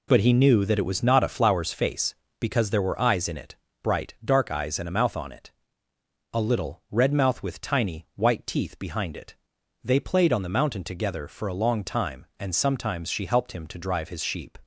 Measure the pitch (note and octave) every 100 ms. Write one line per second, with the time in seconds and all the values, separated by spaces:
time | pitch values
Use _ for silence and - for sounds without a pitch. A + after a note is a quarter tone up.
0 | _ A#2+ A2+ A#2+ C#3 A2+ G2 G#2 F#2 F#2+
1 | A#2+ C3 - - A2+ F2+ E2 - F#2+ -
2 | - - _ _ A2+ A#2+ G#2+ G#2 F#2+ -
3 | A#2+ G2 F2+ D2+ - - _ _ A2+ F2+
4 | - - A2+ C3+ - D2+ D2+ - E2+ F#2+
5 | A#2+ - C#2+ A#1 - _ _ _ _ _
6 | _ _ _ A#2+ A2 A2+ D2+ - _ G#2
7 | C3+ D3 C3 B2 F#2 - - C#3 G2+ D#2+
8 | - - A2+ - - D#3+ F#2 - F#2 F#2
9 | F2+ D#2 - - _ _ _ _ G#2+ C#3
10 | - F#3 E3+ A2+ F2+ G#2 D3 G2+ E2+ F2+
11 | G2+ E2+ C#2+ - G#2 F#2 A#2 A2+ F#2+ A#2+
12 | E2+ C2 - _ G2+ - C#3 C3+ A2+ F2
13 | E2+ - F#2+ B2 - F#2 - F2 F#2 F2
14 | D#2+ E2+ - F2+ C#2 -